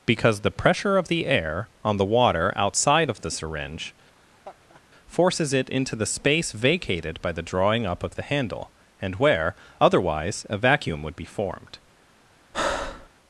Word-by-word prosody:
Because 115 -3 +3
the - - 0
pressure 195 +2 +2
of 185 -5 +1
the 170 0 0
air 80 +8 0
on 105 -1 0
the 100 - +2
water 110 -5 +3
outside 145 +11 +3
of 120 - -5
the 80 - -7
syringe, 80 0 -7 1.1
forces 170 -4 +1
it 130 -1 +1
into 130 0 -2
the 105 -2 -3
space 150 - +1
vacated 105 - -1
by - - -3
the 85 0 -7
drawing 100 +7 +1
up 90 -2 -5
of 95 -2 -7
the - - -7
handle, 140 - -4 0.3
and 95 -1 -6
where, - - +3 0.3
otherwise, - - +2
a - - -3
vacuum 125 - +2
would 75 -2 -10
be - - -11
formed. - - -8
110 Hz, 155 wpm, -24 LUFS, 90-140 Hz, 1.1 s, Because